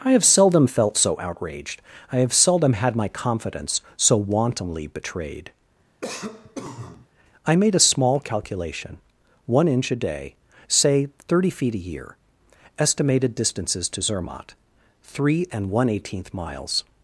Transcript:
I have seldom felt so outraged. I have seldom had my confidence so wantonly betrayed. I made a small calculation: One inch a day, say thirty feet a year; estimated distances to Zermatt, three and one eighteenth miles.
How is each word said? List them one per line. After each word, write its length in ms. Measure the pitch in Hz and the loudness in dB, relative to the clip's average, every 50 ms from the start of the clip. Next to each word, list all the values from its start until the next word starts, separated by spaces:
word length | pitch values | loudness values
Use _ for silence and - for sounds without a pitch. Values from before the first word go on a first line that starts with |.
| - | 4
I 100 | 262 262 | 4 4
have 120 | 240 170 | 6 6
seldom 400 | - - - 196 190 175 165 | 6 6 8 6 6 8 6
felt 340 | 139 120 - - 110 104 - | 4 4 4 2 2 2 2
so 220 | - - 101 80 - | 0 0 0 0 -2
outraged. 640 | 90 90 85 - 92 80 73 71 73 - - - _ - - - - - | -4 -8 -8 -8 -10 -10 -10 -10 -12 -12 -14 -16 _ -20 -20 -20 -12 -4
I 60 | - 127 | 0 0
have 140 | 127 123 | 2 2
seldom 420 | - - - 185 180 175 156 135 120 | 4 2 4 4 4 4 4 2 2
had 200 | 98 127 127 110 | 2 0 0 0
my 140 | 117 107 95 | 0 -4 -4
confidence 720 | - - - 127 117 110 - 98 - 76 71 - - - _ - - | -6 -4 -2 -2 -2 -2 -4 -6 -8 -8 -8 -6 -6 -6 _ -10 -6
so 200 | - - - 123 | 0 2 4 4
wantonly 720 | 107 104 98 104 107 113 120 117 - 92 87 82 80 76 | 4 2 0 0 0 0 0 -2 -4 -8 -6 -6 -8 -8
betrayed. 640 | 73 _ - - - - 90 80 71 71 76 78 - _ _ _ _ _ _ _ _ _ _ - - - - - 220 - - - - _ 262 - 147 123 120 - - - - - _ _ _ _ _ _ _ _ | -8 _ -10 -10 -8 -8 -8 -8 -8 -10 -12 -16 -18 _ _ _ _ _ _ _ _ _ _ -12 -12 -10 -10 -12 -12 -14 -16 -20 -16 _ -14 -12 -12 -14 -14 -16 -16 -18 -20 -20 _ _ _ _ _ _ _ _
I 80 | - 160 | 2 2
made 200 | 180 208 220 185 | 4 4 4 4
a 40 | 160 | 4
small 400 | - - - 139 131 123 135 139 | 2 2 4 2 2 2 2 0
calculation: 800 | - - 120 107 - - 107 92 85 80 - - - - 85 - _ _ _ _ _ _ _ _ _ | -2 -4 -6 -4 -4 -6 -6 -6 -6 -6 -8 -10 -12 -14 -16 -18 _ _ _ _ _ _ _ _ _
One 240 | - 117 139 175 170 | 2 2 4 4 4
inch 200 | 127 127 131 - | 2 0 0 -2
a 40 | 131 | -4
day, 400 | 120 - 87 76 71 69 - _ _ _ _ _ - - | -4 -4 -4 -4 -6 -10 -14 _ _ _ _ _ -20 -6
say 420 | _ - - - 147 139 143 139 143 _ _ | _ 0 2 4 4 4 2 0 -2 _ _
thirty 300 | - - 170 175 185 185 | -4 0 2 2 2 0
feet 260 | - - 135 123 110 | -2 -2 -2 -2 -2
a 20 | |
year; 380 | 98 87 90 78 67 62 - - _ _ _ _ _ _ _ _ _ _ - _ | -4 -8 -8 -10 -10 -12 -16 -20 _ _ _ _ _ _ _ _ _ _ -20 _
estimated 580 | - 151 147 - - 151 139 127 131 131 123 110 | -2 0 0 0 0 2 2 2 2 2 0 -2
distances 520 | - 117 - - 101 85 - - 92 87 - | -2 -4 -4 -4 -4 -6 -4 -4 -4 -6 -6
to 120 | - 101 | -6 -6
Zermatt, 540 | 92 - 107 92 87 - 64 - - - - _ _ _ _ _ _ _ _ _ _ | -4 -4 -4 -4 -4 -8 -10 -14 -16 -20 -20 _ _ _ _ _ _ _ _ _ _
three 420 | - - - 139 143 156 165 175 - | -14 -4 0 0 2 2 0 -2 -4
and 180 | - 110 98 95 | -4 -4 -4 0
one 200 | 95 117 127 120 | 0 0 2 2
eighteenth 420 | 107 101 - - - 92 87 - | 0 -2 -4 -8 -10 -10 -10 -10
miles. 520 | - 95 82 - 69 67 67 - - - - _ _ _ | -10 -8 -8 -8 -10 -10 -8 -6 -6 -6 -6 _ _ _